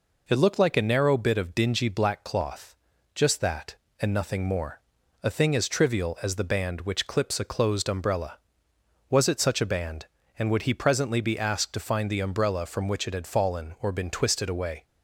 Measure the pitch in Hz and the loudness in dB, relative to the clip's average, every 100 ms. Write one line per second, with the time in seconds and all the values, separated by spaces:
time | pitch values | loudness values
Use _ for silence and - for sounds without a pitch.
0 | _ _ _ 123 190 - 180 - 110 123 | _ _ _ 4 4 4 2 4 2 4
1 | 143 135 117 107 87 113 117 117 120 95 | 4 4 2 0 0 2 2 2 -2 2
2 | 104 104 - 101 73 - - _ _ _ | 0 0 -4 -2 -2 -8 -20 _ _ _
3 | _ - 147 - 95 76 - - _ _ | _ 0 2 2 -2 -2 -10 -20 _ _
4 | 107 101 92 98 95 95 76 - _ _ | 0 0 -2 -2 0 -2 -4 -10 _ _
5 | _ _ 110 - 156 139 - - - 113 | _ _ -4 2 2 2 -2 2 2 2
6 | 87 85 101 92 87 98 90 87 92 95 | -2 -4 -6 -4 -2 0 -2 -4 -4 -4
7 | - - - - 127 - 110 104 104 95 | -2 -2 -2 -4 -4 0 2 2 -2 -2
8 | 101 92 78 - _ _ _ _ _ _ | 0 -2 -4 -12 _ _ _ _ _ _
9 | _ 131 139 147 135 - 101 92 82 80 | _ 2 4 2 0 0 0 -2 -4 -8
10 | - _ _ - 110 110 127 117 147 131 | -14 _ _ -4 0 2 0 2 2 2
11 | 131 117 110 107 107 104 - - - 110 | 0 0 0 -2 -2 -2 -4 -6 -2 -2
12 | 104 101 98 95 107 90 85 - 98 101 | 0 -2 -2 0 0 0 -4 -4 -2 -2
13 | - 92 82 113 95 87 80 87 104 95 | -4 -6 -2 0 0 -2 -10 -6 -4 -4
14 | 90 - 120 - 92 90 87 78 _ _ | -4 -2 0 0 -2 -4 -4 -8 _ _